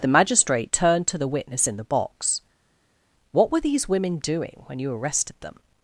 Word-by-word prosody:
The 135 - -1
magistrate 145 - +4
turned 170 0 +3
to 180 - 0
the 140 - -2
witness 130 -2 0
in 120 -6 -5
the 110 - -10
box." - - -1 0.9
What 210 +8 +4
were 330 0 0
these 285 -6 -1
women 185 -2 -1
doing 155 +3 -5
when 125 - -12
you 135 -1 -5
arrested 140 +5 -2
them?" - - -15
150 Hz, 185 wpm, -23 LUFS, 130-190 Hz, 0.9 s, magistrate